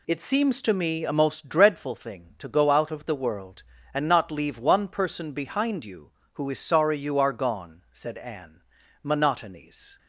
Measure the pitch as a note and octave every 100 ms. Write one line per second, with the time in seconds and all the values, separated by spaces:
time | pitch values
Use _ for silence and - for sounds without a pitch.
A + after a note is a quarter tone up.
0 | - E3 - C4+ C#4+ B3 - F#3+ E3 D#3+
1 | D#3+ D3+ D#3 - C3 D3 G#3 - C3+ A2+
2 | A#2 F#2+ E2+ - C3 D3 D3 C#3+ D#3 D3+
3 | C#3+ C#3+ B2+ G#2 F#2+ G2 - - - C#3
4 | D3+ F3 - D3+ D3 A2+ B2 G3 G3 -
5 | F#3 - D#3+ C#3 C3+ G3+ A#3 G3 A2 F2
6 | D2 _ _ - C#3 C3 - E3 D#3 D3
7 | C#3+ C#3 C#3 A#2 C3 G#2 E2+ E2 _ -
8 | B2 G#2+ B2 G2+ E2+ D#2+ _ _ _ _
9 | C#3+ D3 D3+ B2 G#2 F2 - - - -